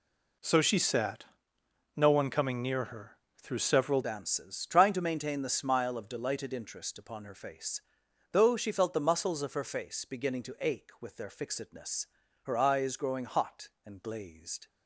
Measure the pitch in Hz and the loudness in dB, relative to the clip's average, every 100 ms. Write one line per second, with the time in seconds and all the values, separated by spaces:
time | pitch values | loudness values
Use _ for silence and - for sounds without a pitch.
0 | _ _ _ _ - 165 151 185 - 120 | _ _ _ _ 2 4 6 2 2 2
1 | 104 107 - _ _ _ _ _ _ - | 0 -6 -20 _ _ _ _ _ _ 4
2 | 147 147 139 147 135 123 127 131 117 117 | 6 6 2 0 0 -2 -2 -4 -4 -10
3 | 104 _ _ _ - 123 - 135 127 135 | -16 _ _ _ -8 -4 4 4 4 0
4 | 120 107 95 - 82 - - 170 202 185 | 0 -8 -6 -6 -6 -12 4 6 6 4
5 | 170 160 147 143 131 - 135 127 123 120 | -2 -2 -4 -4 -4 -4 0 2 0 -4
6 | 104 120 123 139 131 127 107 90 - - | -6 -6 -4 -4 -4 -8 -8 -10 -10 -12
7 | - 107 101 98 104 80 - - _ _ | -12 -12 -12 -12 -14 -10 -10 -10 _ _
8 | _ _ _ 185 226 233 220 196 180 156 | _ _ _ 6 6 4 -2 0 2 2
9 | 147 170 190 156 143 147 131 131 87 - | 2 2 0 -2 -4 -4 -4 -6 -6 -10
10 | - 127 131 127 120 - 156 117 - - | -10 -4 -2 -4 -8 -4 -4 -4 -10 -14
11 | 110 - 101 - 147 - 107 85 - - | -14 -10 -12 -8 -8 -8 -10 -12 -10 -8
12 | - _ _ _ - 117 135 139 135 127 | -8 _ _ _ -4 2 4 4 0 -2
13 | 135 131 120 160 - - - _ 107 98 | -4 -2 0 0 0 -6 -20 _ -18 -10
14 | 113 110 95 80 85 - - _ | -8 -8 -10 -14 -14 -14 -14 _